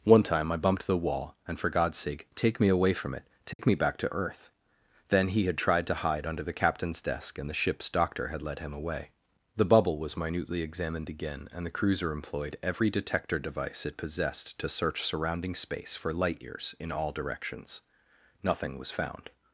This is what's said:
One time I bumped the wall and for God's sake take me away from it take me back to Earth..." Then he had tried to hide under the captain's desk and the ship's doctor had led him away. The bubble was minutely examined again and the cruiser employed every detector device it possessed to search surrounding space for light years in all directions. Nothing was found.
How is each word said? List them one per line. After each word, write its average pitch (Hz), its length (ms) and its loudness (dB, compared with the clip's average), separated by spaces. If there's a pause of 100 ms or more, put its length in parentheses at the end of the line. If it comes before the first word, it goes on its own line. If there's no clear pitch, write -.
One 110 200 10
time 80 280 0
I 82 60 0
bumped 92 300 2
the 92 100 2
wall 73 380 -4 (120)
and 82 120 -6
for 87 100 -2
God's 85 300 2
sake 71 340 -4
take 113 240 0
me 101 120 6
away 92 240 4
from 67 200 -4
it - 100 -8 (220)
take - 200 -10
me 107 100 6
back 73 220 0
to - 160 -2
Earth..." 87 360 -6 (600)
Then 95 200 6
he 101 140 2
had 90 140 2
tried 87 300 2
to 90 60 0
hide 78 320 0
under 80 160 -4
the 78 120 -6
captain's 82 480 0
desk - 360 -4
and 71 120 -6
the 76 100 -4
ship's - 300 -2
doctor 85 380 0
had 78 140 -6
led 73 180 -6
him 73 140 -8
away. 76 360 -6 (480)
The 107 80 6
bubble 90 320 6
was 76 180 -4
minutely 85 460 -2
examined 80 480 -4
again 76 420 -8
and 87 140 -8
the 82 100 -6
cruiser 90 380 2
employed 73 500 -6
every 95 260 2
detector 92 500 -2
device 71 460 -4
it - 120 -6
possessed 76 600 -4
to - 100 -4
search - 340 0
surrounding 85 500 -2
space - 440 0
for 80 160 -4
light 87 280 0
years - 380 -10
in 82 140 -6
all 78 180 -2
directions. - 680 -8 (600)
Nothing 76 360 -2
was 67 140 -6
found. - 400 -6 (220)